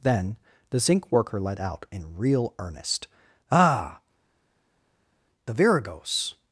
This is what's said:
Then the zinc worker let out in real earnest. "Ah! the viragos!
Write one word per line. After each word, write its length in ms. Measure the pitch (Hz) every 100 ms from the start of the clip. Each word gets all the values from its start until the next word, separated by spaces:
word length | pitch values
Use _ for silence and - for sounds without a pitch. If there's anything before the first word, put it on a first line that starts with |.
Then 340 | 131 113 92 110 _ _ _
the 100 | 127
zinc 320 | - 185 -
worker 280 | 120 110 104
let 200 | 95 98
out 260 | 95 80 -
in 260 | 98 80 85
real 360 | 123 135 120 -
earnest. 500 | 90 78 - - - _ _ _ _
"Ah! 480 | 170 180 127 78 - _ _ _ _ _ _ _ _ _ _ _ _ _ _
the 80 | -
viragos! 840 | 113 214 175 98 80 - - - - _